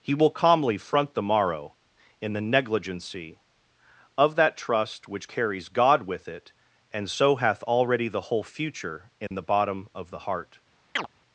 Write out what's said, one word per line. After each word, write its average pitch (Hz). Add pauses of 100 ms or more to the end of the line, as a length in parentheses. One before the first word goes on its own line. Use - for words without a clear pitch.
He 139
will 151
calmly 156
front 143
the 110
morrow 95 (460)
in 107
the 107
negligency 101 (800)
of 156
that 156
trust -
which 98
carries 101
God 131
with 92
it - (380)
and 104
so 139
hath 117
already 120
the 101
whole 107
future 98
in 101
the 95
bottom 98
of 90
the 80
heart. 90 (760)